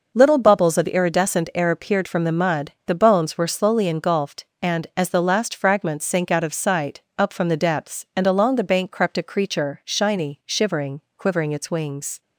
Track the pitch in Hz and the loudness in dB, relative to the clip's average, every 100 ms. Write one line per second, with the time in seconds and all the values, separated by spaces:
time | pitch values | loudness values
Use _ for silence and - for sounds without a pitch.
0 | _ 214 277 302 214 202 170 160 160 185 | _ 4 6 8 6 6 4 2 0 0
1 | 180 170 190 185 165 - 175 165 - 196 | 0 0 0 -2 -2 -2 -2 -2 -2 -2
2 | 180 175 165 165 185 156 143 _ - 175 | 0 -2 0 0 0 -2 -6 _ -6 2
3 | 220 190 160 - 170 - 208 233 185 160 | 4 4 0 -2 -4 0 0 2 0 -2
4 | 175 165 143 - - _ 180 165 160 - | 0 0 -2 -10 -20 _ -4 -4 -4 -4
5 | 180 180 180 196 233 - 190 196 175 151 | 0 0 2 0 -2 -2 0 0 -2 -4
6 | - 185 175 170 160 - 208 180 143 - | -2 -2 0 -2 -2 -4 -2 -2 -4 -10
7 | _ - 196 - 175 160 170 151 - - | _ -4 -4 -2 -2 0 0 -2 -6 -16
8 | - - 190 190 233 254 185 185 185 - | -8 -2 0 2 2 0 0 -2 -2 -2
9 | 180 - 165 208 196 - 143 175 - - | -2 -2 -4 -4 -2 -2 -4 -6 -8 -2
10 | 208 202 147 143 - - 214 156 139 139 | 0 -2 -4 -8 -8 -2 0 0 -4 -8
11 | _ _ 196 175 151 147 - 165 151 139 | _ _ -2 0 -2 -4 -4 -4 -4 -8
12 | - - _ | -10 -12 _